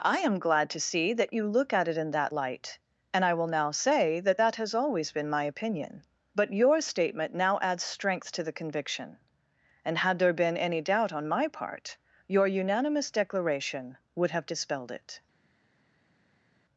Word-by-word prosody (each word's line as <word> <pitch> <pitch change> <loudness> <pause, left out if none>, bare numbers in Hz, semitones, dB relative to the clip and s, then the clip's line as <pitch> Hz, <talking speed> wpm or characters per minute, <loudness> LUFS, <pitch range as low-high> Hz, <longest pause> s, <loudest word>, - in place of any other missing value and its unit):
"I 455 -6 +3
am 205 - +1
glad 155 -3 +3
to 165 - -5
see 170 +7 +1
that 235 - 0
you 220 -2 -1
look 250 +4 +1
at 180 -4 +3
it 165 - -1
in 160 -1 -2
that 150 -1 0
light, 135 -4 -5 0.3
and 185 -1 +3
I 175 - +4
will 165 0 -1
now 155 -2 0
say 170 - +3
that 190 +1 +2
that 225 +1 +3
has 220 -1 -3
always 230 - 0
been 150 -1 -3
my 150 0 0
opinion, 215 +10 -6 0.3
but 205 +1 +2
your 255 +10 +5
statement 170 - -1
now 190 +3 +2
adds 180 -2 0
strength 190 -3 -3
to 175 - -3
the 160 - -5
conviction, 155 -4 -6 0.7
and 165 +1 -1
had 185 +1 +2
there 180 -1 +5
been 170 0 +1
any 170 -2 -1
doubt 200 +3 +1
on 150 0 -5
my 275 - +2
part, 315 - -10 0.3
your 195 +1 +4
unanimous 205 +10 0
declaration 150 - -2 0.2
would 175 -1 +1
have 170 -2 -3
dispelled 145 -6 -5
it. - - -13
175 Hz, 180 wpm, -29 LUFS, 155-210 Hz, 0.7 s, your